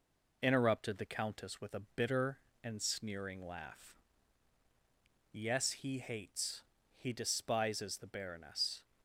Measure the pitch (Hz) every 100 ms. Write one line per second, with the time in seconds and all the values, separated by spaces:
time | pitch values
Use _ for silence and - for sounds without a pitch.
0 | _ _ _ _ 131 131 117 107 - 98
1 | 107 - 110 104 95 - 104 104 101 -
2 | 117 131 131 139 _ _ 117 107 - -
3 | 110 98 98 95 90 87 78 - - -
4 | _ _ _ _ _ _ _ _ _ _
5 | _ _ _ 113 110 131 - - 139 131
6 | - 113 90 - - - _ _ _ -
7 | 131 117 113 - - 113 110 104 101 -
8 | 95 104 95 82 78 - - - - _